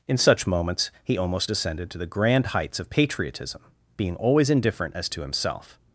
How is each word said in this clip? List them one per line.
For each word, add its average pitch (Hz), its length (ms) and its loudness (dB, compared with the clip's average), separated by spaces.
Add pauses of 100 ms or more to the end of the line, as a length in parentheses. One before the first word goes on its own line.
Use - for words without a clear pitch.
In 131 100 0
such - 300 4
moments 87 440 -2 (120)
he 123 140 -2
almost 92 340 -2
ascended 87 400 -4
to - 80 -12
the 87 80 -4
grand 117 420 2
heights 80 320 -4
of 85 100 -8
patriotism, 87 720 -2 (360)
being 87 180 -2
always 135 360 4
indifferent 107 440 2
as 87 160 -6
to 82 120 -8
himself. - 560 -6 (180)